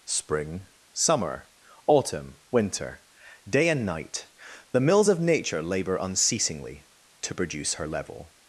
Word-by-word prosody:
Spring, 80 +5 -3 0.3
summer, - - +1 0.4
autumn, 70 -1 +2
winter, 110 -6 -1 0.5
day 145 +10 +4
and 140 -9 0
night, 80 -6 -6 0.4
the 125 - +3
mills 200 +9 +6
of 195 -5 +5
Nature 170 - +1
labor 95 +2 -2
unceasingly 95 - +1 0.3
to - - -5
produce 75 -1 -2
her - - -7
level. - - -9
95 Hz, 120 wpm, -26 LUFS, -, 0.5 s, mills